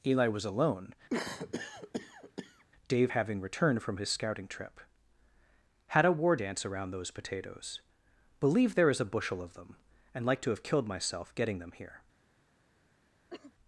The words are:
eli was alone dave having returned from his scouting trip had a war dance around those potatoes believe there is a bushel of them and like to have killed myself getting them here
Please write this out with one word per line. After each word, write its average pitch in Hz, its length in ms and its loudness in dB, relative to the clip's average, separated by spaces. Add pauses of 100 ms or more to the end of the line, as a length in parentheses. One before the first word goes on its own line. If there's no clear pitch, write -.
eli 131 220 4
was 104 180 0
alone 101 480 0 (1900)
dave 123 240 4
having 107 300 0
returned 113 420 2
from 104 140 -4
his 98 140 -4
scouting 104 380 -2
trip - 320 -12 (1080)
had 156 160 4
a 180 80 6
war 165 240 4
dance 101 320 -4
around 95 240 -4
those 92 200 -6
potatoes - 720 -10 (580)
believe 196 340 4
there 170 160 8
is 123 100 2
a 120 60 2
bushel 98 360 -4
of 87 120 -12
them 78 220 -18 (380)
and 120 120 -4
like 131 160 2
to 131 80 2
have 101 120 0
killed 135 260 0
myself 92 460 -6
getting 110 240 -2
them 87 140 -10
here - 300 -16 (1700)